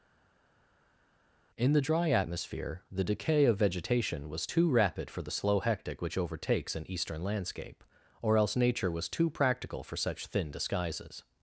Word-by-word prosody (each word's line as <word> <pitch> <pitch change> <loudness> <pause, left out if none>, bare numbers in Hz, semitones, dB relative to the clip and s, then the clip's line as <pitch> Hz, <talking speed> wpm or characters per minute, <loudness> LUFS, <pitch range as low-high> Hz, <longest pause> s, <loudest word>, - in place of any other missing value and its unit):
In 125 +5 +3
the 150 -2 +5
dry 160 +3 +2
atmosphere 90 - -1
the 95 0 -1
decay 145 - +3
of 115 -5 +4
vegetation 95 - 0
was 80 +2 -4
too 170 0 +3
rapid 110 - +2
for - - -7
the - - -7
slow 100 0 +2
hectic 115 -1 -2
which 85 -1 -4
overtakes 85 -4 -1
an 80 - -7
Eastern 85 -2 -3
landscape, 100 -2 -5 0.4
or 110 -1 +4
else 105 -1 +3
Nature 120 -6 +2
was 85 0 -3
too 165 0 +2
practical 130 -3 0
for - - -9
such - - -2
thin 75 - -2
disguises. 85 +1 -4
100 Hz, 155 wpm, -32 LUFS, 85-125 Hz, 0.4 s, the